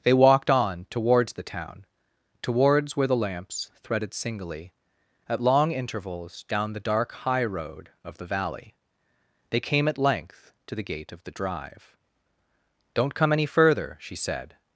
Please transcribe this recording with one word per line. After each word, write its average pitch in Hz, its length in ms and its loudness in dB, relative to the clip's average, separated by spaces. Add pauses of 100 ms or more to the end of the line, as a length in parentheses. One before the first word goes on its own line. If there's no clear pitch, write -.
They 123 100 6
walked 135 360 6
on 98 400 2
towards 120 440 2
the 92 100 -10
town, 87 420 -10 (560)
towards 139 560 2
where 139 100 2
the 127 80 4
lamps 95 560 -4 (120)
threaded 107 300 -4
singly, 95 580 -8 (580)
at 113 120 0
long 139 300 4
intervals 98 720 -8
down 107 300 -4
the 104 60 -8
dark 110 320 -2
high 127 340 -2
road 85 440 -8 (140)
of 90 140 -12
the 90 80 -10
valley. 92 500 -6 (760)
They 120 80 0
came 147 280 0
at 151 100 -2
length 135 540 -2 (160)
to - 80 -8
the 107 80 -6
gate 78 280 -8
of 82 120 -16
the 85 80 -14
drive. 85 640 -8 (1000)
"Don't 135 200 0
come 151 180 2
any 151 140 0
further," 120 540 2
she - 160 -14
said. 69 400 -6 (200)